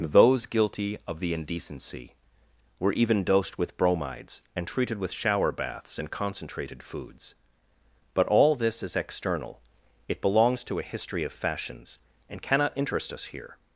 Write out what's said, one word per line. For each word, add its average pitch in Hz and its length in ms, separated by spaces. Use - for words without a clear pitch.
Those 117 380
guilty 104 580
of 80 140
the 87 120
indecency 78 840
were 95 120
even 107 320
dosed 95 360
with - 180
bromides 80 640
and 90 100
treated 120 320
with 95 140
shower 101 400
baths 62 480
and 76 100
concentrated 76 720
foods. - 540
But 92 120
all 139 280
this 113 260
is 92 140
external, 85 680
it - 140
belongs 113 420
to 92 160
a - 120
history 98 320
of 73 80
"fashions" - 680
and 98 140
cannot 143 340
interest 117 380
us - 120
here. - 340